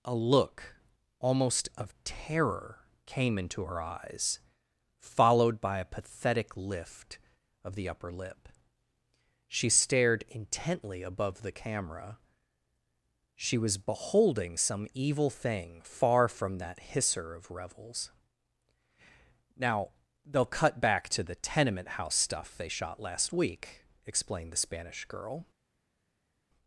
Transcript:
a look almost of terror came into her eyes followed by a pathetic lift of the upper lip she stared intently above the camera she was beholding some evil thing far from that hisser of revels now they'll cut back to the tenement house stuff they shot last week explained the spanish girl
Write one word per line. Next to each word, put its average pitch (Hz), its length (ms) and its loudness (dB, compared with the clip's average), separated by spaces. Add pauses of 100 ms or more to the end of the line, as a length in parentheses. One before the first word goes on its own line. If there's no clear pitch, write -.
a 123 120 -4
look 117 600 2 (420)
almost 131 580 2
of 107 160 -8 (100)
terror - 760 -2 (260)
came 123 320 0
into 92 280 -4
her 87 140 -4
eyes - 600 -4 (580)
followed 117 640 6
by 98 160 -2
a 92 80 -4
pathetic - 720 -2
lift 95 640 -8 (440)
of 95 120 -8
the 98 120 -4
upper 87 240 -8
lip 90 380 -12 (1000)
she - 220 -2
stared 117 580 4
intently 107 760 -6
above 95 400 -4
the 98 80 -6
camera 98 680 -8 (1160)
she - 240 -2
was 110 180 2
beholding 107 800 2
some 101 380 -2
evil 143 340 2
thing 87 560 -4
far 120 460 4
from 95 280 -4
that 87 360 -10
hisser 85 420 -2
of - 140 -18
revels 90 600 -12 (1400)
now 113 380 0 (320)
they'll 139 220 2
cut - 340 2
back 107 300 2
to - 160 0
the 87 100 -8
tenement 110 640 2
house 85 180 -4
stuff - 420 -2
they 82 120 -8
shot 85 320 -6
last 90 320 -4
week 143 520 -2 (220)
explained 82 460 -4
the - 120 0
spanish 85 420 -8
girl 110 380 -8 (1200)